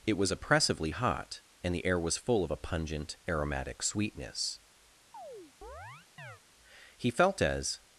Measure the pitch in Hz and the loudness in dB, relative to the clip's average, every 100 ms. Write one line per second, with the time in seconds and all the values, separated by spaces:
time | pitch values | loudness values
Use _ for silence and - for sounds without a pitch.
0 | - 95 95 90 - 151 - 80 80 87 | 2 2 2 2 2 4 4 2 0 0
1 | 120 78 - - - - 90 87 92 90 | 0 0 -6 -16 -18 -6 -2 0 2 2
2 | 82 - - 117 80 76 - 85 78 76 | 2 0 2 2 2 -2 -2 -2 -2 -4
3 | 76 - - 80 73 69 67 - - - | -6 -8 -2 0 0 -2 -4 -4 -2 0
4 | 107 - 120 - - - - - - - | -2 -4 -10 -4 -4 -6 -18 -20 -20 -20
5 | - 880 659 453 311 - 440 605 855 1077 | -20 -16 -14 -14 -18 -16 -14 -14 -14 -16
6 | - - - - - - - - - - | -18 -16 -14 -16 -20 -20 -20 -20 -20 -4
7 | 120 - 180 196 78 67 69 - - | -2 4 4 6 2 2 -4 -6 -10